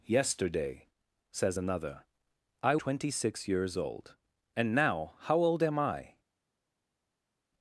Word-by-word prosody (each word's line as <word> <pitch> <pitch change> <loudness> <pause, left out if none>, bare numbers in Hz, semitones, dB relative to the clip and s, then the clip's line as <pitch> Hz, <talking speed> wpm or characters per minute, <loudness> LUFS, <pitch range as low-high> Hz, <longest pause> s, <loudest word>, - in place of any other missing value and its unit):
"Yesterday," - - 0 0.4
says 95 0 0
another, 90 -2 -4 0.6
"I 140 +2 +5
twenty 140 -1 -1
six 115 -5 -2
years 95 -2 0
old. - - -6 0.4
And 115 -1 +1
now 85 - +2
how 155 +1 +2
old 170 -1 +3
am 155 -2 +3
I?" 70 - -2
125 Hz, 110 wpm, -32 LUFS, 95-150 Hz, 0.6 s, I